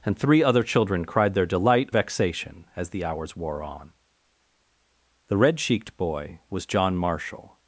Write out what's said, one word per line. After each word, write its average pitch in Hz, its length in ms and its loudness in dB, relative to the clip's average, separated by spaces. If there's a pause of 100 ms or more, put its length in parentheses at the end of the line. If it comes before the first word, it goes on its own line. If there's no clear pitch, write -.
And 101 140 -2
three 151 260 4
other 120 200 4
children 98 420 0
cried 104 280 2
their 95 120 2
delight 113 440 2
vexation 92 760 -2 (100)
as 87 140 -6
the 90 160 -6
hours 80 320 -8
wore 78 260 -6
on. 73 300 -14 (1300)
The 101 100 0
red 143 200 4
cheeked - 380 -2
boy 82 540 -8
was 92 160 -6
John 92 320 0
Marshall. - 600 -6 (120)